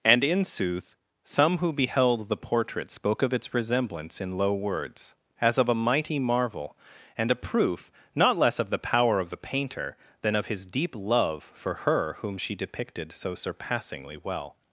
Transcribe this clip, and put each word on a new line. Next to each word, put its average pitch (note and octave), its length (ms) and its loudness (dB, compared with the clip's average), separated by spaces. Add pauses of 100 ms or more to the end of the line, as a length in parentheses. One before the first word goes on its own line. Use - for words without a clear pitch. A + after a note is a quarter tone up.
And A#2+ 200 6
in F3 200 2
sooth F2+ 520 -2 (280)
some D#3+ 360 2
who F3 140 -2
beheld B2 560 2
the G#2+ 80 0
portrait A2 540 -2
spoke - 300 0
of B2+ 120 2
its B2 200 -4
resemblance A2+ 680 -2
in F#2 180 -4
low G2 160 2
words, F#2+ 600 -6 (280)
as A#2 180 4
of B2 100 4
a A#2 60 4
mighty C3+ 440 0
marvel, A#2+ 560 -2 (420)
and A2+ 140 0
a B2 40 4
proof B2 560 -2 (240)
not G3+ 220 4
less C#3 220 4
of G2+ 120 -2
the G2 80 0
power A#2+ 400 4
of F2 100 -2
the F2 80 -8
painter C3 580 -6 (260)
than G#2+ 140 2
of G#2 120 0
his F#2+ 180 -4
deep C#3 300 -4
love G2 580 0
for - 200 -4 (120)
her F#2 340 2
whom G2+ 180 -4
she - 180 -6
depicted E2+ 580 -8
so F#2 220 -4
surpassingly D#2 880 -6
well. D#2+ 320 -6 (180)